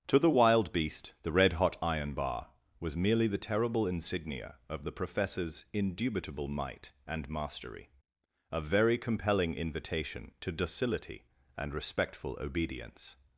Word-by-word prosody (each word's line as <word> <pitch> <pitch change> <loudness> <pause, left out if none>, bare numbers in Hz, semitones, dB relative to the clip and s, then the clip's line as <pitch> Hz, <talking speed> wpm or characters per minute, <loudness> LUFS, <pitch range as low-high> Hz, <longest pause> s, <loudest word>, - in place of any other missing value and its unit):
To 135 - +7
the 170 - +7
wild 115 - +7
beast 80 -3 -1
the 85 - -2
red 95 +2 +7
hot 85 - +2
iron 75 -3 -1
bar - - -3 0.3
was - - -4
merely 115 +5 +4
the 100 -2 0
terrible 110 +1 +1
insignia 85 -5 -3
of - - -7
the - - -4
Professor's 85 -3 -2
indubitable 95 - -2
might 70 -3 -6 0.2
and 75 -2 -5
mastery; 75 -1 -7 0.6
a 80 - -2
very 105 +9 +5
compelling 100 -8 +1
invitation 80 -2 -4
to - - -3
docility - - 0 0.3
and 75 0 -5
respectful 75 - -2
obedience. 80 -6 -4
85 Hz, 135 wpm, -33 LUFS, 75-105 Hz, 0.6 s, To